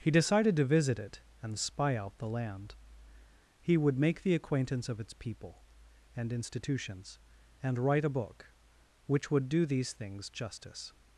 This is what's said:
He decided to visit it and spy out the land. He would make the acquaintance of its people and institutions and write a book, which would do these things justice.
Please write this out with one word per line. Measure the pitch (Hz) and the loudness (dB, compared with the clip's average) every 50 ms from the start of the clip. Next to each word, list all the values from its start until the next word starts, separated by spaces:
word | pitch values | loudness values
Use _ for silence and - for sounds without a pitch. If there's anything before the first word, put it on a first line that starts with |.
He | - 165 | 2 6
decided | 147 170 156 - 208 214 220 220 185 | 4 4 4 6 4 4 6 4 4
to | 151 139 | 4 4
visit | 127 151 165 151 135 120 | 6 4 4 4 2 0
it | - 107 95 - - - - - - - | -2 -4 -12 -14 -18 -20 -20 -18 -12 -8
and | 113 107 104 | -8 -6 -6
spy | - - - - 143 143 131 | -6 -6 -2 -2 0 0 0
out | 110 98 101 - | -2 -4 -8 -8
the | - 117 | -8 -6
land. | 110 113 120 117 110 98 95 101 101 - - - - - - - - - - - - - - _ _ _ _ | -4 -4 -4 -4 -6 -8 -10 -12 -14 -16 -18 -20 -20 -20 -20 -20 -20 -20 -20 -20 -20 -20 -20 _ _ _ _
He | - - 170 | 2 4 4
would | 160 147 147 131 127 | 6 6 4 4 4
make | 143 160 175 - - | 2 2 2 2 2
the | 190 175 | 2 2
acquaintance | 156 - - 151 135 131 - 139 123 117 - | 2 2 0 0 0 2 0 -2 -4 -4 -4
of | 120 107 | -6 -8
its | 110 - - | -8 -12 -12
people | - - 117 107 - - 87 - - - _ - - - - - - _ _ - | -10 -8 -8 -8 -8 -12 -16 -16 -20 -20 _ -20 -20 -20 -20 -20 -20 _ _ -8
and | 123 117 113 120 | -6 -4 -4 -4
institutions | 120 113 - - 123 - - 139 123 - - 98 92 95 - - - - _ - - - - - _ | -4 -6 -6 -8 -8 -4 -4 -4 -4 -6 -10 -12 -14 -16 -18 -20 -20 -20 _ -20 -20 -20 -20 -16 _
and | - 131 127 | -4 -2 -2
write | 123 123 139 143 151 151 | 0 2 2 2 2 2
a | 151 131 | 0 -2
book, | 135 107 87 - _ - - _ _ _ _ _ _ _ _ _ _ _ | -2 -4 -6 -12 _ -20 -20 _ _ _ _ _ _ _ _ _ _ _
which | - 135 143 - - | 0 0 0 0 2
would | 151 143 131 131 | 0 0 0 2
do | 151 170 170 | 0 0 2
these | 143 139 127 127 - | 2 0 -2 -2 -4
things | - - 113 98 98 98 95 - | -6 -10 -10 -10 -10 -12 -12 -14
justice. | - - 120 101 - - - - - - - - _ _ _ _ _ | -10 -10 -10 -10 -10 -14 -18 -16 -16 -14 -16 -16 _ _ _ _ _